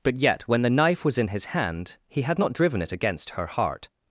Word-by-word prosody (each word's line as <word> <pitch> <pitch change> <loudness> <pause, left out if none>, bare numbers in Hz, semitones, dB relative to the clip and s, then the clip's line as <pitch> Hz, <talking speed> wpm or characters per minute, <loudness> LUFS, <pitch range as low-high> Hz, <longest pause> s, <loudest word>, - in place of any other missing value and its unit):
But 130 -2 +1
yet, 145 - +2
when 120 0 +3
the 120 - +4
knife 160 +7 +3
was 145 -4 +2
in 120 -3 +2
his 100 0 -4
hand, 85 +1 -4
he 140 - -2
had 170 +8 -1
not 200 - +2
driven 165 - +2
it 80 - -6
against - - -2
her - - -5
heart. - - -3
130 Hz, 250 wpm, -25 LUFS, 105-155 Hz, -, the